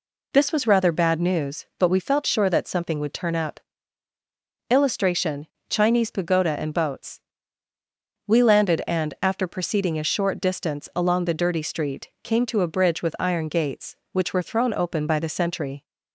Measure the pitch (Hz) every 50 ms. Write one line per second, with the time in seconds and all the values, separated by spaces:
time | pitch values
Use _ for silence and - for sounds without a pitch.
0 | _ _ _ _ _ _ - 269 294 - - 294 - 226 202 190 180 175 156 170
1 | 170 165 165 156 170 180 185 170 143 139 - - - _ _ _ 185 170 180 190
2 | - - - - - - - 220 202 190 180 151 - - - 175 170 - 160 147
3 | 147 143 - - - 170 165 165 160 151 - - _ _ _ _ _ _ _ _
4 | _ _ _ _ _ _ _ _ _ _ _ _ _ _ 240 277 285 262 - -
5 | 202 185 175 - - 175 147 143 151 _ _ _ _ _ - - 208 226 233 240
6 | 233 - _ 202 170 - 185 185 180 165 151 - - 156 151 175 160 147 135 -
7 | - - - - _ _ _ _ _ _ _ _ _ _ _ _ _ _ _ _
8 | _ _ _ _ _ - 214 240 247 226 208 208 208 185 170 156 - - 170 165
9 | 156 156 - _ - 190 196 - 196 175 - 185 180 - - 202 185 175 160 156
10 | 151 - - - 196 196 - 170 - 185 185 - - 165 147 147 - - _ 170
11 | 175 180 175 180 180 170 165 156 175 180 170 160 151 - - - 151 143 131 -
12 | - _ _ _ _ - 220 233 247 233 - 214 180 165 - 185 185 175 165 -
13 | - 165 - - 180 180 180 170 160 151 - 170 156 143 - - - - - _
14 | _ _ _ 185 180 - - 185 175 - - 220 254 247 - - 180 170 - 156
15 | 151 151 156 151 160 156 - - 175 170 - - 151 135 139 143 _ _ _ _
16 | _ _